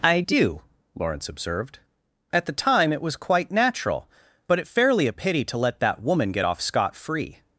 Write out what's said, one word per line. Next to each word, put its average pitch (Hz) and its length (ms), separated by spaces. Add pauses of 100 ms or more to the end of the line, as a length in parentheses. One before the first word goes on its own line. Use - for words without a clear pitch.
"I 170 180
do," 175 420 (340)
Lawrence 80 320
observed. 85 520 (540)
"At 175 120
the 156 80
time 170 400
it 147 80
was 160 160
quite 180 340
natural. 214 560 (400)
But 175 140
it 156 80
fairly 233 400
a 104 40
pity 165 340
to 123 120
let 120 240
that 104 220
woman 123 300
get 95 120
off 87 160
scot - 380
free." - 420 (200)